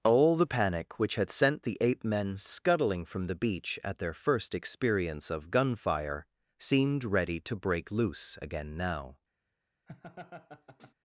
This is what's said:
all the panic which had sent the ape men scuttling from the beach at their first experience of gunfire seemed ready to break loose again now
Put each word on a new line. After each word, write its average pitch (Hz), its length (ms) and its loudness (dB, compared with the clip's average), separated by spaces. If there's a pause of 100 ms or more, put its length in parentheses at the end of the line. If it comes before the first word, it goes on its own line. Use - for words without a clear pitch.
all 139 320 8
the 165 120 4
panic 98 500 0
which 110 160 0
had 101 160 0
sent 143 320 2
the - 180 -4
ape 123 240 2
men 104 320 0
scuttling 104 680 0
from 92 220 -4
the 90 80 -2
beach 92 480 -4
at 98 160 -6
their 85 160 -4
first - 420 -2
experience 87 760 -2
of 80 220 -6
gunfire 82 760 0 (320)
seemed 139 460 2
ready 87 380 0
to - 160 -6
break 90 340 -2
loose 104 500 -2
again 76 360 -6
now 78 420 -4 (1900)